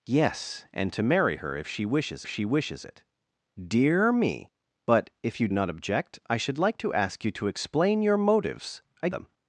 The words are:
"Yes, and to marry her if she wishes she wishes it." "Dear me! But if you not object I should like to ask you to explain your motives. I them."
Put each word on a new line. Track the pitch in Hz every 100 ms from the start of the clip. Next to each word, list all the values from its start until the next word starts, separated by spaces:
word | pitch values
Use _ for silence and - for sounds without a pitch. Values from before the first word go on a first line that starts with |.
"Yes, | - 139 151 - - - -
and | - 95
to | 98
marry | 110 180 139 73
her | 76
if | 69 -
she | -
wishes | 107 143 - 76 -
she | -
wishes | 104 147 - 69
it." | - - _ _ _ _ _ -
"Dear | 87 113 139 175 226
me! | 240 165 64 - _ _ _ -
But | 113 - _
if | 117 -
you | 110
not | 98 95
object | 80 - 110 - - -
I | 117
should | - 135
like | 190 -
to | 214
ask | 101 98 -
you | 110
to | - 101
explain | - - 147 190 214
your | 208 208
motives. | 202 220 80 58 - - _ _
I | 90
them." | 65 - _